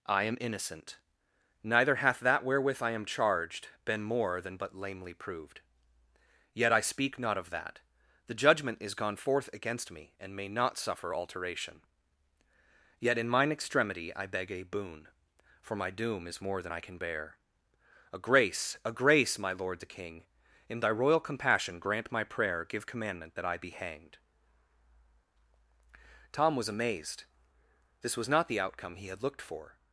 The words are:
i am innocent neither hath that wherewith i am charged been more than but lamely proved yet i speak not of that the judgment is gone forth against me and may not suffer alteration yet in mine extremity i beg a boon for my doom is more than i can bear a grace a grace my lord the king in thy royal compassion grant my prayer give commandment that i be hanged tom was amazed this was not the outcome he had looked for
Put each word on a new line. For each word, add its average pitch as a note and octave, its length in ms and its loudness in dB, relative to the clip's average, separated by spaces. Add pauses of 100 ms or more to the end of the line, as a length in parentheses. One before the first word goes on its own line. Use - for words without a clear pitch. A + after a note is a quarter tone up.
i G2 180 4
am A2 180 0
innocent G2+ 560 -6 (640)
neither A#2+ 340 4
hath C3+ 220 4
that B2+ 240 4
wherewith C3+ 380 2
i A#2+ 80 2
am A2 160 -2
charged F#2+ 640 2 (180)
been A2 160 0
more G#2 400 0
than F#2 160 -8
but F#2+ 180 -6
lamely F#2 380 -8
proved E2 480 -10 (920)
yet A#2 200 4
i A2 80 6
speak - 380 -2
not A2 180 0
of F2+ 140 -6
that E2 300 -8 (440)
the - 80 -10
judgment C#3 480 4
is G2+ 140 -8
gone G#2 200 -2
forth C#3 380 0
against A#2 380 -6
me D#2 280 -16
and G2 160 -12
may G2 140 -6
not A#2+ 300 0
suffer F2 340 -4
alteration E2+ 680 -6 (1160)
yet A#2+ 200 2
in A#2 100 -2
mine C3+ 220 6
extremity G2 640 -2
i G2 100 -6
beg F#2 260 -4
a F#2 120 -6
boon F2+ 440 -8 (540)
for - 140 -6
my F#2+ 160 -2
doom G#2 340 -4
is E2+ 160 -10
more G2 220 -2
than E2+ 100 -6
i E2+ 100 -4
can F2 200 -12
bear D#2+ 400 -6 (760)
a F#2+ 60 -10
grace A2+ 680 4
a A#2 80 -2
grace C3 460 6
my F#2+ 160 0
lord F#2 260 -4
the F2+ 60 -12
king E2 400 -14 (420)
in A#2+ 120 -6
thy A2+ 100 4
royal C3+ 300 4
compassion A2+ 580 0
grant G#2 340 -2
my A2+ 100 0
prayer F2+ 440 0
give G#2 180 -6
commandment F#2 540 -8
that F2 100 -4
i F2 120 -2
be F2 120 -10
hanged E2 480 -12 (2250)
tom D3+ 240 4
was A#2 120 0
amazed G#2+ 580 -4 (760)
this - 140 -2
was A#2 120 -4
not D#3 200 4
the A2 100 -2
outcome F#2+ 380 -6
he G2 100 -12
had F#2+ 160 -8
looked C#3 180 -4
for D#2 360 -12 (160)